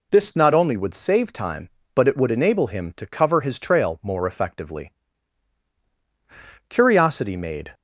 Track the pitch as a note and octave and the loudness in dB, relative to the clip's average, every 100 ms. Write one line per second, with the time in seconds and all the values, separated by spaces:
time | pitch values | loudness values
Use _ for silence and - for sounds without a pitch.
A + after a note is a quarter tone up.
0 | _ G3+ G3 D#3+ D3+ D3+ E3+ G#2+ F#2+ - | _ 2 2 2 4 4 2 -2 -4 -4
1 | - G#3 A#3+ - F#2 D#2 F2 _ _ - | 0 0 0 -6 -8 -8 -14 _ _ 2
2 | B2+ C3+ B2+ A#2 F3+ G#3+ A#2+ G2+ F2 - | 2 2 0 2 0 0 -4 -6 -8 -12
3 | - - D#3 E3 C3+ A#2 - F3 F#2+ E2 | -16 -2 0 0 -2 -8 0 0 0 -4
4 | G2+ F#2 F2+ - F2+ - D#2+ D2+ D2 _ | -8 -4 -4 -4 -6 -6 -12 -12 -14 _
5 | _ _ _ _ _ _ _ _ _ _ | _ _ _ _ _ _ _ _ _ _
6 | _ _ _ - - - _ - B3 G3 | _ _ _ -20 -20 -20 _ 2 4 6
7 | D#3+ - G#2+ F#2 E2+ D2+ D2+ - | 4 0 -6 -6 -6 -8 -12 -18